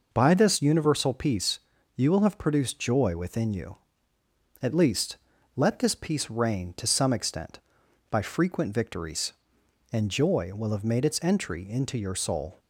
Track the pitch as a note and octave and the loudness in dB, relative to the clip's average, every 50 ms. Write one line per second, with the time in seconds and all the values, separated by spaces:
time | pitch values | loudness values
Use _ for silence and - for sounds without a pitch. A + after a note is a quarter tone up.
0 | _ _ _ A2 A#2+ D3+ F#3 F#3 A3 G3+ - - C#3+ D3 D#3 E3+ D3 D3+ C#3+ - | _ _ _ 4 6 6 6 6 6 4 4 2 2 2 2 4 4 2 2 2
1 | - C#3 B2 - - D3+ A#2+ F#2 - - - - _ _ _ _ _ _ _ - | 0 -2 -4 -2 -2 -2 -2 0 -2 -4 -4 -6 _ _ _ _ _ _ _ 0
2 | B2+ D3 F3+ G3+ G#3 G#3 - _ - - D3+ D3 C3 A2+ - _ - - A#2+ C#3 | 2 2 4 4 2 2 0 _ -2 0 2 2 0 -2 -4 _ -2 0 2 2
3 | B2+ F#2+ E2+ E2+ F2 F2 - A#2 A2+ A2 G2+ F2+ C2 B1+ - _ _ _ _ _ | 2 2 0 -2 -6 -4 -2 -2 -2 0 -2 -4 -6 -10 -14 _ _ _ _ _
4 | _ _ _ _ _ _ _ _ _ _ _ _ - B2 C#3+ E3 F3 C3 G2 - | _ _ _ _ _ _ _ _ _ _ _ _ -4 -2 4 4 4 4 4 0
5 | - - - _ _ _ _ _ _ _ _ - - G3+ G3+ - - A3 - _ | -4 -6 -8 _ _ _ _ _ _ _ _ 2 2 2 2 2 -2 -2 -2 _
6 | - - D#3 C#3 - - A2+ A2+ A#2 A2+ G#2+ F#2 F2+ F2 F2 - - - - - | -4 -6 -4 -4 -4 -4 0 0 0 0 0 -2 -4 -8 -10 -6 -2 -2 0 2
7 | C#3 C3 B2 A2 - - - E2 D#2+ - - - _ _ _ _ _ _ _ _ | 2 2 2 0 -2 -6 -6 -6 -10 -10 -14 -20 _ _ _ _ _ _ _ _
8 | _ _ - A2 G2+ - - - E3+ F#3 - - E3 G2+ G#2+ A#2+ A2 - - F2+ | _ _ 0 0 0 0 0 0 0 0 0 -4 -4 -2 -2 -4 -4 -4 -6 -8
9 | E2+ D#2+ D#2 - - - _ _ _ _ _ _ _ _ _ _ _ _ - A2+ | -8 -6 -6 -6 -6 -8 _ _ _ _ _ _ _ _ _ _ _ _ -2 -2
10 | G#2+ G2 F#2+ B2+ C#3 F#3 F#3 B2 F2 F2+ G2 G#2 A2+ G#2+ G#2+ G#2 G2+ A2+ A#2 B2 | -2 -2 0 0 2 2 2 0 -2 -4 -6 -6 -4 -4 -4 -2 0 0 0 2
11 | C3+ D3+ - - E3 F3 G#3 F#3+ - - F2+ E2 F#2+ G2 A2 C3 C#3 - - A#2+ | 2 0 0 0 0 0 0 0 0 -4 -8 -8 -8 -6 -4 -4 -4 -2 -4 -6
12 | G2+ F#2+ F#2 - - - F#2 D2+ C#2+ D#2 - _ _ | -4 -4 -4 -4 -4 -4 -4 -4 -4 -8 -12 _ _